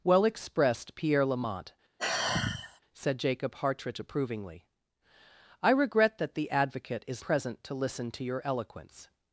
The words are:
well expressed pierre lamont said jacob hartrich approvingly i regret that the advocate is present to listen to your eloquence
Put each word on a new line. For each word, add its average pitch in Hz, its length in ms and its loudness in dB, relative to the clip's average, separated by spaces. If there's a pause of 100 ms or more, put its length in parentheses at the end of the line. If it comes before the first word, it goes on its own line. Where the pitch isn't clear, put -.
well 185 220 6
expressed - 680 0
pierre 147 320 2
lamont 120 480 -4 (1200)
said 135 240 -4
jacob 131 380 -2
hartrich 135 440 -4
approvingly 107 640 -6 (960)
i 185 60 4
regret 220 480 4
that 156 200 -4
the 151 140 -2
advocate 135 560 0
is 127 160 -8
present 131 420 -2
to - 100 -8
listen 131 380 -4
to 131 140 -8
your 127 180 -4
eloquence 120 640 -6 (260)